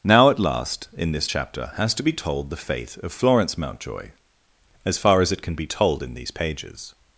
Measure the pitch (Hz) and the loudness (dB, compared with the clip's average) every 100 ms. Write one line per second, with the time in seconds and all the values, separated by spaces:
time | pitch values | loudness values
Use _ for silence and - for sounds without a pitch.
0 | 95 113 135 135 90 60 58 - - - | 8 8 8 6 0 0 -6 -10 -12 -6
1 | 82 76 - 76 64 67 62 - 110 - | -4 -2 -4 -4 -6 -8 -10 -4 -2 0
2 | 147 160 - 71 71 80 - 62 58 - | -2 -2 -4 -4 -4 -10 -6 -6 -6 -10
3 | 90 - 127 123 90 - 71 55 - 50 | -12 0 4 4 2 -4 -8 -8 -10 -10
4 | - _ _ _ _ _ _ _ 95 - | -12 _ _ _ _ _ _ _ -4 2
5 | 104 92 90 95 - 80 78 - 98 71 | 6 6 4 0 -4 -6 -6 0 2 2
6 | 65 60 62 - 82 73 50 - - _ | -6 -10 -12 -6 -4 -4 -10 -16 -20 _
7 | _ | _